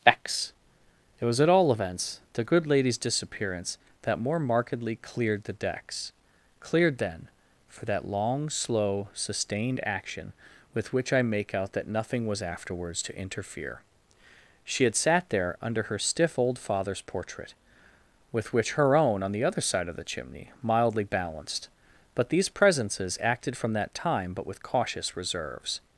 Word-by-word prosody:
X - - +5 0.7
It 120 - -3
was 120 +2 +2
at 150 +3 +7
all 180 -5 +8
events 90 - -2
the 120 - -1
good 170 +8 +4
lady's 135 -5 +4
disappearance 100 -6 -2 0.2
that - - 0
more 145 +9 0
markedly 120 -3 0
cleared 105 -4 -2
the 105 - -6
decks 100 - -5 0.5
cleared 165 -4 +3
then 80 -8 -5 0.4
for - - -14
that - - -2
long, 120 +10 -1
slow, 105 -7 0
sustained 105 +5 -1
action 100 -3 -4 0.4
with - - -3
which 130 +1 0
I 130 - +7
make 105 -4 -1
out 95 0 -2
that - - -3
nothing 110 +3 -2
was 105 -2 -2
afterwards 85 -1 -5
to - - -8
interfere. 95 0 -8 0.8
She - - +1
had 115 -4 +4
sat 175 +6 +5
there 90 -2 0
under 110 0 -1
her 105 - -4
stiff 165 +10 +2
old 125 0 +2
father's 95 -1 -3
portrait, - - -9 0.8
with 115 +1 -3
which 115 -3 +2
her 145 -2 +6
own, 130 -11 +5
on 95 - -2
the 105 - -2
other - - +1
side - - +1
of - - -9
the - - -9
chimney, 65 +1 -9
mildly 115 -1 +3
balanced; 85 -6 -4 0.5
but 125 -1 +1
these 185 +4 +3
presences 105 - +3
acted 120 +3 0
from 120 -2 -2
that 105 -1 -2
time 90 -1 -1
but - - -8
with - - -10
cautious - - -1
reserves. 90 - -3
115 Hz, 160 wpm, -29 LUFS, 100-130 Hz, 0.8 s, all